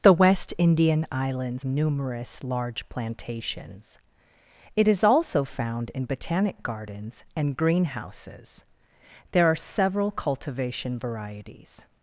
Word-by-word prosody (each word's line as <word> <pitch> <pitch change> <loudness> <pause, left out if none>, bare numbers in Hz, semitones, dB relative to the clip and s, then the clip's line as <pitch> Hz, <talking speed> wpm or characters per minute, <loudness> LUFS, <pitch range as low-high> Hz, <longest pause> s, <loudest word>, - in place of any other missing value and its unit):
The 195 - +12
West 185 +2 +5
Indian 160 -2 +4
islands 130 -1 -3
numerous 135 -4 -2
large 125 -2 -4
plantations. 115 -1 -7 0.8
It 215 0 +5
is 205 -2 +4
also 210 - +5
found 115 -2 -5
in 130 - -4
botanic 170 +10 -1
gardens 110 -1 -8
and 145 -4 -1
greenhouses. 160 -3 -2 0.7
There 170 -2 +6
are 160 - +2
several 200 +3 0
cultivation 130 -5 -3
varieties. 105 -4 -9
135 Hz, 105 wpm, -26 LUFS, 120-170 Hz, 0.8 s, The